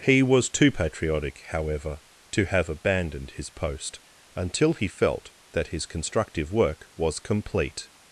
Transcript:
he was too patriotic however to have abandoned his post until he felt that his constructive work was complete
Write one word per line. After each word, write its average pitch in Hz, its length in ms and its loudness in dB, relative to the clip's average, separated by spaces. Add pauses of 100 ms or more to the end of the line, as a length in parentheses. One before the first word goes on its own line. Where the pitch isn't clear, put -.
he 135 220 6
was 127 260 4
too 147 240 6
patriotic 78 760 -2
however 76 520 -4 (320)
to 101 140 2
have 90 240 0
abandoned 78 640 -2
his - 180 -12
post - 500 -8 (340)
until 101 380 0
he 98 160 -2
felt - 460 -2 (200)
that 82 160 -2
his 80 180 -6
constructive 82 680 -4
work 95 440 0
was 80 220 -2
complete 101 720 -4 (220)